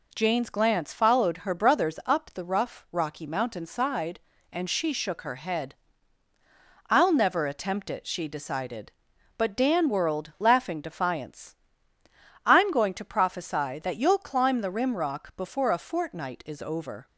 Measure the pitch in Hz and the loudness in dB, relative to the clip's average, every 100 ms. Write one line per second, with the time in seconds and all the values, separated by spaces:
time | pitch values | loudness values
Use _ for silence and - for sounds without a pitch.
0 | _ - 220 240 233 202 226 202 147 - | _ -2 2 2 -2 0 2 2 -4 2
1 | 220 254 - - 202 175 226 277 160 156 | 4 6 2 0 -4 2 4 4 0 -2
2 | - 302 - - 175 190 240 - _ 175 | 0 0 0 -12 -2 0 -2 -6 _ -2
3 | 156 - 147 165 233 175 165 - 269 247 | -2 -4 -6 -2 -2 -4 -8 -2 -2 -2
4 | 160 180 _ _ _ 175 180 - 320 262 | -4 -8 _ _ _ -6 -4 -2 -2 -2
5 | - 170 156 127 165 175 139 - _ _ | -4 -6 -8 -8 -4 -4 -4 -12 _ _
6 | _ _ _ _ _ _ _ _ _ 233 | _ _ _ _ _ _ _ _ _ 4
7 | 370 302 196 180 147 - 202 202 196 127 | 6 4 4 2 -2 -2 -4 -4 -4 -8
8 | - - 156 143 - 139 127 113 - _ | -6 -6 -6 -6 -6 -6 -6 -10 -14 _
9 | _ _ _ - 226 196 269 339 320 202 | _ _ _ -2 -2 2 2 4 2 2
10 | 165 151 156 _ 220 247 - 160 156 - | 2 0 -4 _ 4 4 2 -6 -8 -2
11 | 180 165 123 - - _ _ _ _ _ | -2 -2 -6 -14 -20 _ _ _ _ _
12 | _ _ - - 214 294 403 285 208 185 | _ _ -20 -6 6 6 6 2 0 -2
13 | 190 220 185 - - 160 139 143 185 170 | -6 0 0 -2 -4 -2 -2 -4 -6 0
14 | 285 392 - 262 254 254 196 196 262 220 | 2 2 0 0 2 2 -2 -2 -2 0
15 | 147 143 - - 180 269 254 175 - 330 | -2 -4 -10 -10 -6 0 0 0 -2 -4
16 | 349 170 135 123 - 147 104 160 147 107 | -2 -6 -8 -10 -12 -10 -6 -6 -6 -12
17 | 127 | -14